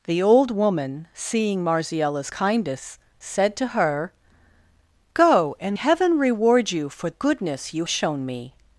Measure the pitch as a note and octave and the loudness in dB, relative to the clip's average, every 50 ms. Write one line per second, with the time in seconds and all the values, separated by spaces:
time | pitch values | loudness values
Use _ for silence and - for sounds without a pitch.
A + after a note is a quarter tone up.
0 | _ - E3+ F3 F#3 G#3 A3+ C4 C#4 A#3+ A3+ G3 G#3+ G#3 F#3 D#3 C#3 C3+ C3+ D3 | _ -2 -2 0 4 6 6 6 6 2 0 0 0 2 0 0 -4 -4 -8 -10
1 | E3 _ _ - - - - A3+ A3 G#3 G3+ F#3 F3 E3 E3 D#3+ D#3+ - E3 D#3+ | -14 _ _ -14 -8 -4 -2 0 0 0 -2 -2 0 0 0 0 -2 -4 -2 -2
2 | D3+ D3 D3 D3 - - - - F#3+ G3 A3 A#3 F#3 D3 C3+ - - - - _ | -2 0 -2 -4 -6 -8 -6 -2 -2 0 0 0 -2 -4 -8 -8 -10 -18 -20 _
3 | _ _ _ _ - - - - F#3+ G#3+ G#3 - C4 A#3 - A#3 F3+ D#3 C#3+ D3 | _ _ _ _ -16 -6 -2 0 0 0 0 -2 -6 -4 0 0 0 0 0 -4
4 | D#3 F#3 _ _ _ _ _ _ _ _ _ _ _ _ _ _ _ _ _ _ | -6 -8 _ _ _ _ _ _ _ _ _ _ _ _ _ _ _ _ _ _
5 | _ _ _ - E4+ E4+ C#4+ F#3+ D#3+ C#3+ - _ - G3 G3+ G3+ A3+ C#4+ E4 E4 | _ _ _ 4 4 6 6 4 2 0 -6 _ -6 -6 -6 -2 2 0 2 2
6 | F#4 F4+ E4+ D4 C#4 B3+ A#3+ G#3 A3 A#3 A#3+ B3 A3+ - F3+ D#3+ D3 C#3+ - - | 4 2 2 2 2 2 2 2 4 4 4 4 2 0 -4 -4 -4 -6 -8 -8
7 | - E3+ - _ - C#4+ G#3 - G3+ E3 C#3 C3+ - - - D#3+ E3+ E3 - - | -8 -8 -6 _ 0 0 0 0 -2 -6 -6 -6 -10 -8 -6 -4 -4 -4 -2 -2
8 | G#3 E3+ D3+ C#3 C3 B2+ B2+ B2 A#2+ C3 _ _ _ _ _ | -2 -2 -2 -2 -6 -6 -8 -10 -12 -16 _ _ _ _ _